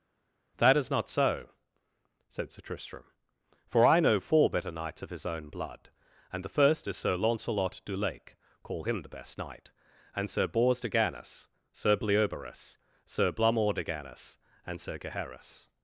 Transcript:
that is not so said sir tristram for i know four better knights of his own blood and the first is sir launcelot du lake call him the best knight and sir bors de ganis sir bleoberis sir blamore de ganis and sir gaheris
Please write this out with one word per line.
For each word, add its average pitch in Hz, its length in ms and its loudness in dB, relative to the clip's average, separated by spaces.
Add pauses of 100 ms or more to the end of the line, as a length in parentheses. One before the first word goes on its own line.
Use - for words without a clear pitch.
(560)
that 131 200 6
is 135 120 0
not 123 200 0
so 90 400 0 (800)
said - 220 -6
sir - 100 -14
tristram - 440 -12 (640)
for 117 180 6
i 151 140 8
know 120 200 6
four 151 300 4
better 90 220 -2
knights 80 320 -6
of 92 60 -10
his 85 160 -8
own 80 240 -4
blood 76 400 -8 (420)
and 92 140 -6
the - 40 -4
first 147 380 2
is 98 100 -4
sir 95 200 0
launcelot 107 680 0
du 98 140 -4
lake 95 380 -4 (280)
call 82 220 -6
him 110 180 -2
the - 60 -14
best - 280 -12
knight 73 340 -10 (440)
and 101 140 -2
sir 95 180 2
bors 120 320 2
de 113 100 -4
ganis 95 580 -2 (260)
sir 104 240 2
bleoberis 101 800 0 (280)
sir 92 280 0
blamore 110 400 2
de 87 100 -4
ganis 73 540 -8 (280)
and 87 140 -6
sir 80 180 -6
gaheris 78 680 -10 (160)